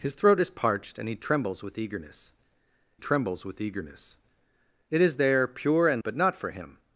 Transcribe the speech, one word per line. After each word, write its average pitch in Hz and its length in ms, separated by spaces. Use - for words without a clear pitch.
His 143 140
throat 202 240
is 180 100
parched - 480
and 113 100
he 113 80
trembles 107 460
with 101 160
eagerness 101 560
trembles 110 480
with 95 160
eagerness. 98 580
It 156 100
is 170 160
there 135 320
pure 160 400
and 123 140
but 110 120
not 180 220
for 92 140
him. 85 260